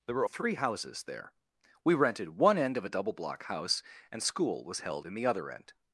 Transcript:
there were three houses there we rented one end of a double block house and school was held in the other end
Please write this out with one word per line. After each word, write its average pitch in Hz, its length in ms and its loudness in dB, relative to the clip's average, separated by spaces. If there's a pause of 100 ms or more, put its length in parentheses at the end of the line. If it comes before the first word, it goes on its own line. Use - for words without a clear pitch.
there 120 80 -2
were 127 100 4
three 220 320 0
houses 113 480 -2
there - 300 -10 (520)
we 170 100 8
rented 113 360 4
one 175 260 6
end 131 200 2
of 98 80 -2
a 98 40 -6
double 101 240 0
block 78 320 -6
house 90 360 -2 (300)
and 113 120 -8
school 110 420 0
was 90 160 -8
held 73 260 -6
in 92 100 -10
the 117 120 -2
other 90 240 0
end - 240 -14 (180)